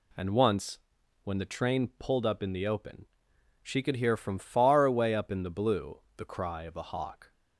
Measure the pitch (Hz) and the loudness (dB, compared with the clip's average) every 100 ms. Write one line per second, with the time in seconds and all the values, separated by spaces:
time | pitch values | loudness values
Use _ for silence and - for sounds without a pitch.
0 | _ - 95 107 127 101 - - _ _ | _ -8 -2 4 4 4 -4 -14 _ _
1 | _ _ - 95 95 - 123 131 123 _ | _ _ -6 -4 -4 -2 0 0 -2 _
2 | - 131 110 101 98 92 101 107 - - | -2 0 0 -2 -4 -2 -2 -4 -6 -20
3 | - _ _ _ _ _ - 135 131 127 | -20 _ _ _ _ _ -6 -4 -2 0
4 | 120 110 - 95 - 120 127 147 139 120 | 0 0 -2 -6 -2 4 6 8 6 4
5 | 113 107 - 95 90 82 107 95 71 - | 2 0 -2 -4 -4 -2 0 0 -4 -14
6 | _ - - - 90 82 82 82 78 90 | _ -16 -12 -6 -6 -6 -10 -12 -8 -8
7 | 80 - - _ _ | -8 -12 -20 _ _